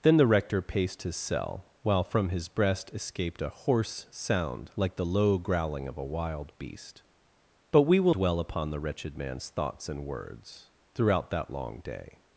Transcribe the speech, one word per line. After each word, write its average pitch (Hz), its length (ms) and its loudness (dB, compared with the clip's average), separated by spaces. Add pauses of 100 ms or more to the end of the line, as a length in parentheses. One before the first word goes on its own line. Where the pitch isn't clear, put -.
Then 160 140 8
the 143 100 8
rector 101 340 4
paced - 420 -2
his 87 120 -4
cell, 50 500 -6 (180)
while 98 200 4
from 98 260 0
his 87 180 -2
breast 98 460 0
escaped - 480 -6
a 73 80 -2
hoarse - 640 -2
sound 73 640 -4
like 95 200 -2
the 90 100 -2
low 98 320 4
growling 80 500 -2
of 67 100 -10
a 71 60 -6
wild 76 540 -6
beast. - 460 -14 (680)
But 147 120 8
we 175 160 6
will 180 160 4
dwell 92 280 2
upon 78 320 -4
the 76 80 -4
wretched 73 380 -6
man's 65 320 -8
thoughts - 400 -6
and 73 160 -8
words 55 680 -12 (240)
throughout 104 360 2
that 80 200 -4
long 60 300 -8
day. 50 380 -12 (180)